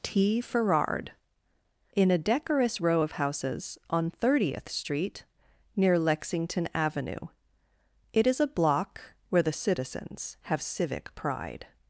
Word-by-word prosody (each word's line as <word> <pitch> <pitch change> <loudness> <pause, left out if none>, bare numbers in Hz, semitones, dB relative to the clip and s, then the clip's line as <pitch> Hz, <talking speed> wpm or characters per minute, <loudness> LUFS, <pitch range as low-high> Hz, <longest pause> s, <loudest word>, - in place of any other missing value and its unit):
T. 205 +3 +2
Ferrard, 230 -5 +1 0.8
in 190 -2 +6
a 180 - +5
decorous 240 - +1
row 165 -1 +3
of 155 0 +1
houses 140 -2 -3
on 165 0 +1
Thirtieth 235 - +1
Street 155 +7 -3 0.5
near 190 -3 +5
Lexington 165 +2 0
Avenue. 155 -1 -2 0.9
It 220 +1 +5
is 255 +3 +3
a 300 - +4
block 165 - +1 0.3
where 175 -2 +5
the 160 -1 0
citizens 150 -7 -4
have - - -1
civic - - -4
pride. - - -5
180 Hz, 120 wpm, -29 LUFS, 160-220 Hz, 0.9 s, in